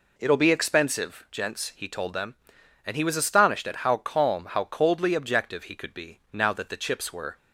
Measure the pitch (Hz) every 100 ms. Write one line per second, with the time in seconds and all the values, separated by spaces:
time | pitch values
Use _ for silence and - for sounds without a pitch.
0 | _ _ 131 139 156 160 - 156 143 113
1 | 90 - - - 104 113 - - 98 -
2 | 92 92 101 - _ _ _ _ - 120
3 | 160 156 - 202 202 104 101 - 131 123
4 | - 156 143 92 87 107 95 - 156 170
5 | 175 170 127 120 - 87 - 95 - 87
6 | 82 82 _ 107 107 98 92 95 - 135
7 | - 90 73 - _